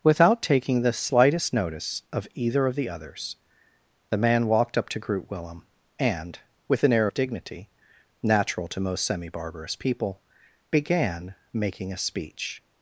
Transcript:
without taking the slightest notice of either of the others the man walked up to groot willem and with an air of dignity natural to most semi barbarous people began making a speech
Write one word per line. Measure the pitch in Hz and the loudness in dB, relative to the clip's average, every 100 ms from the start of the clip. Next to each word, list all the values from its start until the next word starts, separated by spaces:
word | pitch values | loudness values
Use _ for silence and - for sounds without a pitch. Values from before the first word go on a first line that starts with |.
without | 156 151 175 233 | 4 6 6 6
taking | - 135 - 123 | 2 0 2 2
the | 123 | 2
slightest | - - 123 135 165 - | 2 4 6 6 4 0
notice | 117 87 78 - - _ | 0 0 -4 -6 -6 _
of | 120 - | -8 -8
either | - 117 135 | -4 -2 2
of | 131 | 0
the | 131 117 | -2 -6
others | 85 80 - - - _ _ _ _ _ _ _ | -8 -12 -10 -10 -10 _ _ _ _ _ _ _
the | 101 | 0
man | 117 117 113 | 2 2 4
walked | 110 117 - | 2 2 -2
up | - | -4
to | 110 | -8
groot | - 98 - | -4 -6 -4
willem | 95 85 85 _ _ _ - | -10 -8 -14 _ _ _ -4
and | 131 85 85 - _ _ _ | -2 -2 -8 -14 _ _ _
with | 135 | 2
an | 135 | 4
air | 117 | 4
of | 107 | 2
dignity | - 131 104 - 80 101 _ _ _ _ _ | 0 -4 -4 -10 -14 -16 _ _ _ _ _
natural | 110 107 98 - 85 | 2 2 2 -4 -6
to | - | -4
most | 92 92 | -4 -2
semi | - 90 85 | -2 -4 -6
barbarous | 85 82 80 78 | -8 -10 -10 -10
people | - 135 120 104 98 _ _ _ _ _ | -4 -4 -2 -4 -6 _ _ _ _ _
began | 151 147 175 113 85 90 - _ | -2 0 0 0 -4 -12 -16 _
making | 113 104 - 95 | -4 -4 -4 -8
a | 92 | -6
speech | - 101 78 - - - _ _ | -6 -6 -10 -10 -12 -12 _ _